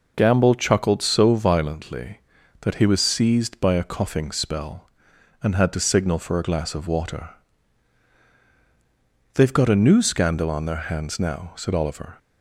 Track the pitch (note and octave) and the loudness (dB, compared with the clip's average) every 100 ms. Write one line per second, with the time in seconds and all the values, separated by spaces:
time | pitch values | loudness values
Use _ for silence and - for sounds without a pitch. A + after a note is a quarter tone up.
0 | _ - A2 B2 B2 A#2+ - - - G2+ | _ 2 4 6 4 2 2 0 2 0
1 | - - A2 A#2 G#2+ E2+ D2+ D#2 - C2 | 0 4 4 4 2 2 0 -8 -12 -12
2 | B1 - _ _ _ _ G#2+ - G#2 G2 | -12 -18 _ _ _ _ -8 2 2 2
3 | - - A2+ A#2 A2+ - F#2+ F2+ F2 - | 0 0 2 2 -2 -2 0 0 -4 -6
4 | G2+ - D2+ - E2+ D#2 D2+ F2 _ _ | -6 -4 -6 -6 -6 -6 -8 -14 _ _
5 | _ _ _ _ A2 F#2+ F#2 F2+ - G2+ | _ _ _ _ -2 2 0 0 0 0
6 | F#2 E2 - F2+ E2 E2 D#2+ D2+ E2 E2 | 0 -4 -2 -4 -2 -4 -6 -8 -4 -4
7 | D#2+ - E2 - _ _ _ _ _ _ | -4 -12 -16 -20 _ _ _ _ _ _
8 | _ _ _ _ _ _ _ _ _ _ | _ _ _ _ _ _ _ _ _ _
9 | _ _ _ - C3 - A#2+ G2+ A#2 A3 | _ _ _ 2 2 4 2 4 6 6
10 | - - E2+ E2 E2 D2+ D#2+ D#2+ - E2 | 2 0 0 0 -2 -4 -6 -8 -6 -6
11 | D2+ - F2 C#2 F2 - - F2+ D2+ - | -6 -4 -4 -6 -12 -10 -4 -2 -2 -6
12 | - - _ _ | -16 -18 _ _